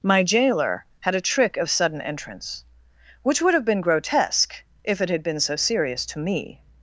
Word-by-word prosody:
My 195 -1 +5
jailer 235 +7 +2 0.2
had 185 - 0
a 190 - 0
trick 235 +2 +2
of 170 - -2
sudden 160 -4 +1
entrance, 65 - -9 0.6
which 280 +4 +2
would 360 +2 +4
have 320 -7 +2
been 215 -4 +1
grotesque 170 - +2 0.3
if 205 -2 -1
it 185 - 0
had 165 -2 -2
been 155 -3 -3
so 145 +1 +1
serious 140 - 0
to 150 - -8
me. 190 +6 -5
185 Hz, 185 wpm, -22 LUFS, 155-225 Hz, 0.6 s, My